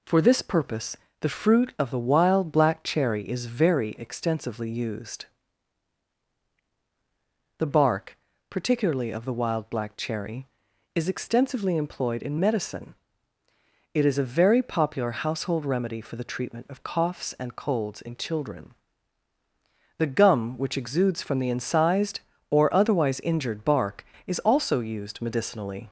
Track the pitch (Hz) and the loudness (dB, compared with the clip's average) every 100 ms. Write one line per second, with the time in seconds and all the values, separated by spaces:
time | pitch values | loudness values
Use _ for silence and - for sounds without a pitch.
0 | - 165 175 254 - 175 - 110 - - | 2 4 6 4 2 -2 0 -6 -8 -14
1 | _ _ 151 - 214 226 247 - 131 127 | _ _ -6 0 4 4 4 -2 -2 -2
2 | 120 147 180 196 175 156 156 160 - 147 | 2 4 6 4 2 4 4 2 -4 0
3 | 127 107 - 123 120 117 170 160 107 - | 2 0 -2 -6 -6 2 4 4 -2 -6
4 | 117 - 170 160 - 110 113 117 117 101 | -14 -4 -2 -2 -4 -6 -6 -4 -4 -6
5 | 117 - - _ _ _ _ _ _ _ | -10 -14 -16 _ _ _ _ _ _ _
6 | _ _ _ _ _ _ _ _ _ _ | _ _ _ _ _ _ _ _ _ _
7 | _ _ _ _ _ _ 151 151 135 98 | _ _ _ _ _ _ 0 2 2 0
8 | - - _ _ _ 185 - 240 190 135 | -6 -20 _ _ _ -6 0 0 0 0
9 | 117 123 120 120 117 113 104 113 104 - | -4 -6 -6 -2 0 -2 -2 -4 -4 -8
10 | - 110 101 120 131 _ _ _ _ - | -6 -6 -6 -10 -12 _ _ _ _ -4
11 | 160 - - 233 262 233 196 165 147 - | -2 -4 0 2 2 0 0 0 -2 -2
12 | 123 117 139 151 196 220 - 95 - - | -2 -2 -4 0 2 0 -4 -10 -12 -20
13 | _ _ _ _ _ _ _ _ _ 156 | _ _ _ _ _ _ _ _ _ 2
14 | 143 135 127 131 185 240 247 - 151 139 | 2 2 0 4 6 4 2 0 0 0
15 | 120 120 156 160 - 165 147 123 117 113 | -4 -2 -4 -4 -2 -2 0 -2 -2 -6
16 | - 117 120 - 127 117 - 135 - - | -8 -10 -8 -6 -6 -8 -14 -14 -6 -2
17 | 170 180 - - 123 - - 123 107 104 | -2 -2 -12 -8 -10 -6 -4 -2 -2 -8
18 | 117 120 - 160 127 85 - _ _ _ | -12 -10 -4 -4 -4 -10 -16 _ _ _
19 | _ _ _ _ _ _ _ _ _ - | _ _ _ _ _ _ _ _ _ -4
20 | 156 131 196 139 113 127 131 - 117 143 | 0 6 6 6 0 -4 -4 -4 -4 0
21 | 196 170 - 135 127 123 - 160 160 190 | 2 0 -2 -2 0 -2 0 2 4 2
22 | 202 - _ _ _ 151 151 185 214 190 | -2 -6 _ _ _ 2 4 4 2 2
23 | 143 131 - 165 131 107 151 143 101 - | 2 0 -2 0 -2 -2 0 2 0 -6
24 | _ - - 180 208 277 - 135 113 110 | _ -18 -8 -2 2 2 2 -2 -2 -6
25 | 104 - 117 113 - 107 101 98 110 | -8 -6 -4 -2 -4 -8 -8 -8 -10